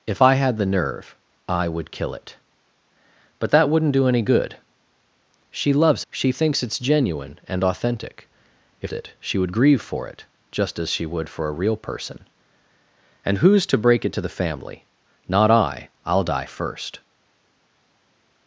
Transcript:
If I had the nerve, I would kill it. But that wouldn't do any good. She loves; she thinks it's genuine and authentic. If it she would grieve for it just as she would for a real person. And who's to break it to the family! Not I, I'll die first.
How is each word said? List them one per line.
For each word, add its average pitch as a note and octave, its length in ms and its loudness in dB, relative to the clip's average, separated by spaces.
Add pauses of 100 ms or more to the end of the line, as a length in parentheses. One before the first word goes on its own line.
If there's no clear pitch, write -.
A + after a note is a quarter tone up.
If G#2 140 -2
I C3 120 6
had C3 240 0
the G#2+ 80 0
nerve, D#2+ 500 -2 (320)
I F2 220 0
would E2 220 -6
kill C#2 220 -6
it. - 240 -16 (1000)
But A2 140 -2
that D3+ 180 4
wouldn't D#3 240 2
do C3 140 4
any B2 160 2
good. A2+ 340 0 (920)
She - 220 -2
loves; D3 360 2
she - 200 -2
thinks D#3 320 0
it's A2+ 160 -6
genuine G2 720 0
and F#2 160 0
authentic. A#2 640 -2 (540)
If - 100 -6
it - 300 -10
she - 180 -4
would F2+ 140 0
grieve B2+ 300 4
for C2 260 -8
it - 180 -18 (260)
just G2 280 -4
as E2 100 -4
she - 160 -4
would D#2+ 240 -6
for D#2 160 -6
a D2+ 140 -6
real G#2 160 0
person. - 520 -12 (960)
And G2 140 0
who's F#3+ 300 4
to B2+ 100 2
break A#2+ 260 4
it G2 100 -2
to F#2+ 80 -4
the F2 160 -6
family! D2 480 -6 (420)
Not G#2 240 4
I, C#2+ 380 0 (140)
I'll F2+ 200 0
die C#2+ 220 -4
first. - 540 -10 (1500)